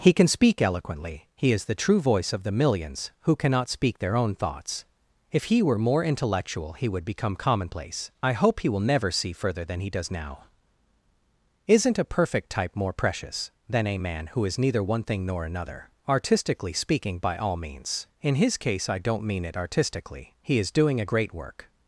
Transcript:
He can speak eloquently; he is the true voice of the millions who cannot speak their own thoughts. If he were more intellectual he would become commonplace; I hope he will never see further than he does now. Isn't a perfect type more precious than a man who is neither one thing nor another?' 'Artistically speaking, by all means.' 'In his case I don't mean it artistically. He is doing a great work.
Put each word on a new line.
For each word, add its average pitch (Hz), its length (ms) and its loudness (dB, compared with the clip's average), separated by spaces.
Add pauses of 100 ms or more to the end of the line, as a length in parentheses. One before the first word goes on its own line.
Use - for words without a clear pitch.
He 180 120 10
can 180 140 8
speak - 360 4
eloquently; 87 720 -4
he 135 160 2
is 107 140 0
the 110 140 -4
true 202 220 4
voice 113 320 2
of 95 80 -6
the 98 100 -4
millions 98 600 0 (180)
who 156 60 6
cannot 131 340 0
speak - 300 -2
their 101 180 0
own 113 160 2
thoughts. 73 500 -6 (480)
If 160 220 0
he 240 80 6
were 143 160 4
more 123 260 2
intellectual 98 720 -2
he 120 160 -4
would 92 160 -4
become 104 300 -4
commonplace; 92 760 -4 (140)
I 131 100 0
hope 202 280 2
he 170 80 0
will 101 100 0
never 110 320 2
see - 200 -4
further 87 320 -4
than 87 160 -6
he 95 120 -4
does 87 180 -4
now. 76 360 -8 (1200)
Isn't 220 320 6
a - 160 -4
perfect 151 340 2
type 90 260 -2
more 95 180 -2
precious - 580 -4 (180)
than 113 160 0
a 101 140 -2
man 85 320 -6
who 120 120 0
is 92 140 -2
neither 123 240 2
one 110 220 -2
thing 98 200 -2
nor 90 220 -2
another?' 82 460 -8 (160)
'Artistically 135 680 0
speaking, 98 460 -2
by 87 180 -2
all 98 180 -2
means.' 78 520 -8 (160)
'In 143 180 2
his 233 160 2
case 98 320 -4
I 98 80 0
don't 107 320 -2
mean 95 160 -2
it 82 100 -10
artistically. - 840 -4
He 139 160 0
is 98 140 0
doing 147 280 2
a 107 60 -2
great 110 300 0
work. - 360 -14 (180)